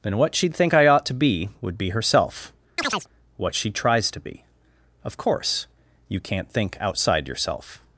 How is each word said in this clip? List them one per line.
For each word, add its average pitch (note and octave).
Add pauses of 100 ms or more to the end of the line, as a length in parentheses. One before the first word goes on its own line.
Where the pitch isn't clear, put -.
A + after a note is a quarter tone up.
Then G#2
what D3
she'd F3
think E3+
I D3
ought C#3+
to C3
be A#2 (120)
would F#2
be F#2+
herself, - (840)
what F2+
she -
tries A#2
to -
be. - (600)
Of -
course. - (400)
You F#2+
can't -
think G#2
outside F2+
yourself." - (140)